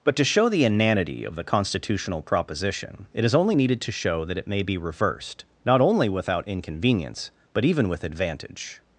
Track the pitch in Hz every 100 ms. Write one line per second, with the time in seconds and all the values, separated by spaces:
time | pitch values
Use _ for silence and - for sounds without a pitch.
0 | - 139 135 202 233 196 120 104 110 107
1 | 87 60 52 80 - 107 98 98 - 101
2 | - 82 - 92 82 78 98 - - -
3 | 101 - 113 139 202 175 127 123 - -
4 | 92 82 80 87 - 101 98 92 82 80
5 | 101 65 - - - _ 123 127 147 220
6 | 117 95 90 87 - 95 - 80 120 110
7 | 67 57 - _ _ 101 135 160 101 82
8 | 85 78 90 76 - - - - _